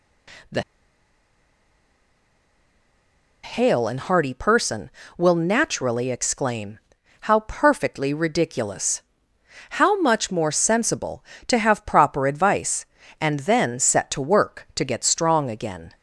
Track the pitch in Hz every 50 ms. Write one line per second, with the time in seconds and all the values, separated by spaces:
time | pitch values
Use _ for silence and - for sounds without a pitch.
0 | _ _ _ _ _ - - - - _ 151 135 - _ _ _ _ _ _ _
1 | _ _ _ _ _ _ _ _ _ _ _ _ _ _ _ _ _ _ _ _
2 | _ _ _ _ _ _ _ _ _ _ _ _ _ _ _ _ _ _ _ _
3 | _ _ _ _ _ _ _ _ - - - - 247 254 180 123 117 107 120 135
4 | - - 185 180 151 131 127 _ - 208 220 233 - - 117 107 87 - _ -
5 | - - - - 175 180 175 170 165 175 202 262 320 - - - 131 127 117 120
6 | 123 127 123 - - - - - 143 127 120 113 104 98 113 - _ _ _ _
7 | _ _ _ _ - - 214 220 220 - - - - 294 285 - - 135 _ -
8 | 135 139 147 151 165 160 147 170 165 - - 135 113 101 95 - - - - -
9 | _ _ _ _ _ _ _ _ _ _ - - - _ - - 294 359 415 392
10 | 339 254 226 - - - 190 170 160 151 147 - - - 220 233 226 - 156 -
11 | - 82 80 - _ - - - - - - 226 214 226 214 - _ - - 175
12 | 151 139 - 147 135 139 143 147 180 202 170 95 - - - - - _ _ _
13 | - - - _ 156 156 151 143 135 175 226 254 185 120 120 127 - - - 131
14 | - _ - 151 131 143 202 208 117 - _ - - _ _ - 156 131 117 -
15 | - - - - 170 165 165 156 143 127 110 107 - 107 92 85 82 87 - _